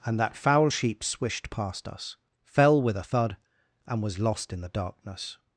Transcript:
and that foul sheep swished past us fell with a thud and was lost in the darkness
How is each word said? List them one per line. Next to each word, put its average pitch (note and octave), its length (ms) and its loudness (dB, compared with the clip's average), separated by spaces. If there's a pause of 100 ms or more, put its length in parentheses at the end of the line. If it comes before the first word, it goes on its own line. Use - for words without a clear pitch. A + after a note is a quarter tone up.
and A2+ 140 0
that A2 160 0
foul D3 340 4
sheep A#2 360 -2
swished - 460 -4
past - 380 -8
us - 280 -12 (280)
fell C#3+ 380 6
with A2+ 140 0
a F#2 80 -6
thud A#2 340 -2 (500)
and A2+ 160 -2
was G2+ 180 -4
lost G#2+ 320 -2
in F2+ 100 -8
the F2+ 60 -10
darkness - 680 -8 (200)